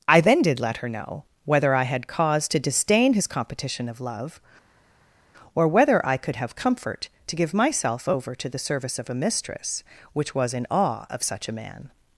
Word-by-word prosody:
I 165 - +10
then - - +6
did 140 -6 +2
let 115 -2 -2
her 120 - -7
know, 115 +6 -9 0.2
whether 145 -2 +4
I 130 - +3
had 130 -1 -3
cause 150 -2 +1
to 160 - +2
disdain 210 - +4
his 200 -6 +2
competition 130 -3 -5
of 115 +1 -11
love, 125 +4 -9 1.2
or 165 0 +4
whether 255 - +5
I 130 0 +1
could - - -6
have 120 -2 -6
comfort 250 0 -3 0.2
to 170 - -4
give 170 0 -1
myself 215 - +1
over 130 -1 -1
to 130 +2 -7
the 135 - -8
service 130 -1 -3
of 125 - -9
a 125 - -6
mistress 210 - -3 0.3
which 150 0 -3
was 130 -2 0
in 125 -1 -5
awe - - 0
of - - -8
such - - -2
a 110 - -6
man. 110 0 -13
135 Hz, 195 wpm, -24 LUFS, 125-165 Hz, 1.2 s, I